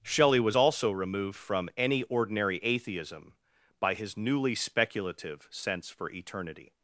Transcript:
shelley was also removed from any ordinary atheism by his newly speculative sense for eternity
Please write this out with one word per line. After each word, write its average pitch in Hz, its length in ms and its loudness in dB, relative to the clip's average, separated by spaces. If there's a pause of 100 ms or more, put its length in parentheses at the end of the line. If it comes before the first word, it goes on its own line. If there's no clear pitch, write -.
shelley 143 360 6
was 110 180 4
also 131 360 4
removed 95 460 -2
from 92 400 -2
any 127 280 0
ordinary 104 580 0
atheism 87 680 -6 (460)
by 95 140 0
his 101 240 -8
newly 131 380 0
speculative 92 960 -4
sense - 380 -6
for - 220 -8
eternity 87 640 -10 (100)